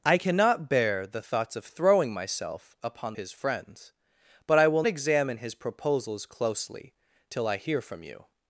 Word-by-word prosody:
I 165 +4 +7
cannot 185 - +3
bear 110 -7 +2
the 100 +3 -8
thoughts 115 +2 -3
of - - -9
throwing 180 - +4
myself 95 0 -6
upon - - -7
his - - -9
friends: - - -6 0.5
but 155 0 +6
I 155 0 +9
will 160 0 +3
examine 145 - +1
his 115 -1 -8
proposals 115 -6 -3
closely 110 -3 -5 0.3
till 115 -2 -3
I 105 - 0
hear 145 +10 -3
from 85 - -13
you. - - -16
135 Hz, 160 wpm, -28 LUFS, 110-160 Hz, 0.5 s, I